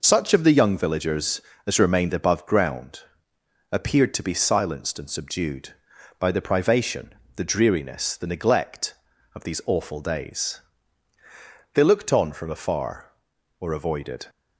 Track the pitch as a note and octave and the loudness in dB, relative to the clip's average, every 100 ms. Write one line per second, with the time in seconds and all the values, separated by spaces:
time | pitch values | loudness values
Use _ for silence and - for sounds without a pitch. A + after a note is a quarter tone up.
0 | - A3 G#3 F#3+ D#3+ D3 A2 F#2 E2+ D#2+ | 4 2 4 4 6 6 4 2 -2 -2
1 | D#2+ D#2 D2+ - _ _ - - F#2 F2+ | -2 -2 -4 -8 _ _ -2 2 4 4
2 | F2 E2+ F2+ E2+ - G#2 E2+ B1+ B1+ - | 0 0 0 0 0 0 0 -4 -14 -20
3 | - _ _ _ _ _ _ G2+ - C#3+ | -20 _ _ _ _ _ _ -6 0 2
4 | B2+ - F#2 E2+ - G#2 F#2+ D2 - - | 2 0 -4 -2 0 0 0 -6 -8 -10
5 | D2 - C#2+ - D#2+ C2+ - - _ - | -10 -10 -8 -4 -4 -6 -14 -20 _ -20
6 | - _ F2+ F#2 - F#2 F#2 B2 - - | -20 _ 0 0 0 0 2 2 0 -8
7 | - - _ - F2 G2 A2+ F2 C2+ B1 | -12 -20 _ -10 -6 4 4 4 -4 -8
8 | - - E2+ E2+ A2 A#2 - - - - | -8 -6 -6 -2 2 2 0 -10 -10 -10
9 | _ _ _ - - E2 - F2+ - D2+ | _ _ _ -12 -10 -8 -2 -2 -2 -8
10 | D2 D#2 - - - - _ _ _ _ | -6 -6 -6 -8 -8 -10 _ _ _ _
11 | _ _ - - - - _ - D3+ G3+ | _ _ -20 -20 -20 -20 _ 2 4 4
12 | - B2+ D#2+ D2 E2 D#2 - D#2+ C2 - | 2 2 2 -6 -10 -6 -4 -4 -4 -8
13 | - _ _ _ _ _ F2 D#2 D#2+ D2+ | -20 _ _ _ _ _ -6 -4 -4 -4
14 | C#2+ B1 - _ _ | -6 -12 -14 _ _